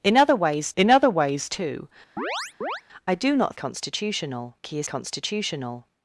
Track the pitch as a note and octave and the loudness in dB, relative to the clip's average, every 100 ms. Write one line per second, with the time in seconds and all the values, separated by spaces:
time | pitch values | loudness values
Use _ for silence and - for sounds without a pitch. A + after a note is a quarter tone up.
0 | G3 A#3+ C#4 B3+ E3 D3+ D3 - G#3 C4 | 6 6 6 4 2 0 -2 2 6 8
1 | C4+ E3 C#3+ C#3+ - - E3 B2 - _ | 6 4 0 0 -6 -6 -6 -6 -12 _
2 | _ - - A5+ A#5+ _ D#4 C5+ _ - | _ -10 -8 -8 -10 _ -8 -8 _ -10
3 | - F#3 C4 C#4+ G3+ - C3+ - - - | -4 0 2 2 0 -2 -10 -8 -8 -6
4 | G#3+ G3+ D3 B2 A#2+ _ - D3+ D3 C#3 | -4 -4 -6 -8 -10 _ -10 -8 -6 -8
5 | - - - G#3 G3+ D3+ B2 B2 _ _ | -8 -8 -6 -4 -4 -6 -8 -10 _ _